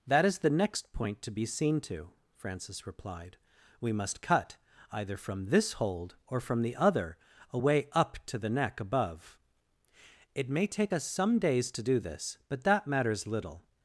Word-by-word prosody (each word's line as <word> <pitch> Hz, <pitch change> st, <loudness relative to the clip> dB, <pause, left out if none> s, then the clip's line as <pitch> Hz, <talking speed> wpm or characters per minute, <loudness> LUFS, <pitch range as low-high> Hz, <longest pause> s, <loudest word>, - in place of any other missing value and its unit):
"That 145 Hz, +6 st, +7 dB
is 195 Hz, -2 st, +3 dB
the 160 Hz, -, +4 dB
next 180 Hz, +8 st, +1 dB
point 105 Hz, -3 st, -4 dB
to 120 Hz, -, -7 dB
be 110 Hz, +2 st, -2 dB
seen 150 Hz, +7 st, +1 dB
to," 90 Hz, -, -9 dB, 0.2 s
Francis 95 Hz, -1 st, -9 dB
replied. 90 Hz, 0 st, -12 dB, 0.4 s
"We 115 Hz, -2 st, -1 dB
must 100 Hz, -2 st, -3 dB
cut, -, -, +2 dB, 0.3 s
either 100 Hz, -1 st, -5 dB
from 95 Hz, -1 st, -7 dB
this 215 Hz, -, +4 dB
hold 90 Hz, -4 st, -4 dB
or 130 Hz, -1 st, -2 dB
from 120 Hz, -1 st, -1 dB
the 115 Hz, +1 st, -2 dB
other, 90 Hz, -, +3 dB, 0.3 s
a 125 Hz, -, -3 dB
way 145 Hz, +3 st, +4 dB
up 165 Hz, -1 st, +3 dB
to 125 Hz, -, -5 dB
the 110 Hz, 0 st, -3 dB
neck 130 Hz, +2 st, 0 dB
above. 95 Hz, -7 st, -2 dB, 1.0 s
It 140 Hz, -2 st, -2 dB
may 165 Hz, +10 st, +2 dB
take 205 Hz, -2 st, 0 dB
us 165 Hz, -6 st, 0 dB
some 225 Hz, +5 st, +3 dB
days 125 Hz, -, +2 dB
to 115 Hz, -, -5 dB
do 125 Hz, +1 st, +3 dB
this, 85 Hz, -7 st, -7 dB
but 140 Hz, -1 st, -6 dB
that 200 Hz, -5 st, +5 dB
matters 120 Hz, -8 st, +1 dB
little. 105 Hz, -6 st, -6 dB
120 Hz, 180 wpm, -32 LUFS, 100-150 Hz, 1.0 s, That